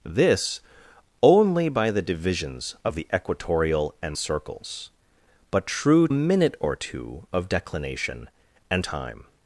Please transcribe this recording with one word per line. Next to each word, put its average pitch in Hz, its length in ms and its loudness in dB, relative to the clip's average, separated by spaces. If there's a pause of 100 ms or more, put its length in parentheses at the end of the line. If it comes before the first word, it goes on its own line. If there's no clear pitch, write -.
This 120 560 0 (600)
only 175 480 6
by 113 220 0
the 101 100 0
divisions 80 840 -4
of 110 120 -2
the - 180 -8
equatorial 80 880 0
and 76 140 -6
circles, - 760 -8 (600)
but 98 160 0
true 160 420 4
a 156 40 -2
minute 160 500 2
or 71 140 0
two 62 500 -10 (100)
of 92 160 -2
declination 69 800 -6 (420)
and 92 140 0
time. 62 420 -8 (240)